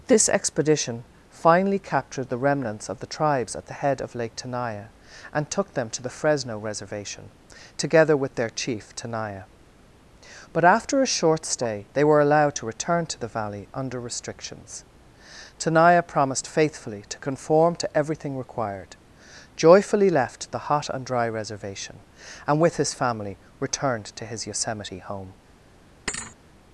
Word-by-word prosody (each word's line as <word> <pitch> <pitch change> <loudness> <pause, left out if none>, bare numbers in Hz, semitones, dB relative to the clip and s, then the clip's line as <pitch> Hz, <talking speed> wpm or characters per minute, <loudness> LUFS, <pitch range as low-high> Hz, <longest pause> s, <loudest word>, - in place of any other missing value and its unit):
This 230 -4 +7
expedition 150 -10 +1 0.2
finally 175 +8 +4
captured 135 -6 -4
the 125 - -4
remnants 130 -8 -1
of 95 - -8
the - - -13
tribes 150 -4 0
at - - -12
the - - -12
head 140 -2 -1
of - - -9
Lake 115 -2 -7
Tenaya 125 -5 -7 0.4
and 150 0 -3
took 200 -1 -3
them 130 -5 -4
to 125 - -5
the 125 - -7
Fresno 135 -7 -1
reservation, 105 -1 -9 0.5
together 160 -2 +5
with 135 -1 -4
their 115 - -2
chief, 110 -1 -6
Tenaya. 110 -5 -8 1.1
But 165 +1 +3
after 230 +9 +5
a - - +4
short 160 -9 +2
stay 110 -5 -3
they 140 - +3
were 150 0 +7
allowed 145 0 +5
to 115 - -5
return 165 +10 -1
to - - -6
the 120 - -7
Valley 105 -3 -7
under 130 -2 -7
restrictions. 120 -1 -10 0.7
Tenaya 170 +1 +6
promised 140 -7 -1
faithfully 130 -10 -2
to - - -8
conform 155 +5 +2
to 160 - -3
everything 150 -2 -3
required, 105 -7 -8 0.6
joyfully 195 +4 +7
left 160 - -1
the - - -8
hot 145 0 +1
and 130 -1 -7
dry 120 -2 0
reservation, 105 -3 -9 0.5
and 145 +2 +3
with 170 -1 +3
his 150 -2 0
family 110 -8 -3 0.2
returned 130 -5 -2
to 115 - -12
his 110 -2 -8
Yosemite 105 -3 -5
home. 95 0 -13
130 Hz, 150 wpm, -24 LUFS, 110-155 Hz, 1.1 s, This